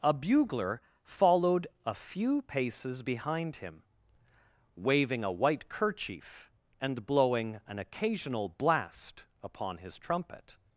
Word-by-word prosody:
A 150 - +6
bugler 230 - +2 0.2
followed 180 -1 +5 0.2
a - - -1
few 260 +9 -1
paces 130 - -4
behind 150 +5 -3
him, 80 -4 -13 0.9
waving 135 -5 +2
a 95 - 0
white 140 - +1
kerchief 185 - -4 0.3
and 135 -5 -3
blowing 120 -6 +3
an 105 0 -9
occasional 135 - -3
blast - - 0 0.2
upon 90 -3 -7
his 90 -3 -13
trumpet. 170 - -5
135 Hz, 110 wpm, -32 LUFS, 110-175 Hz, 0.9 s, A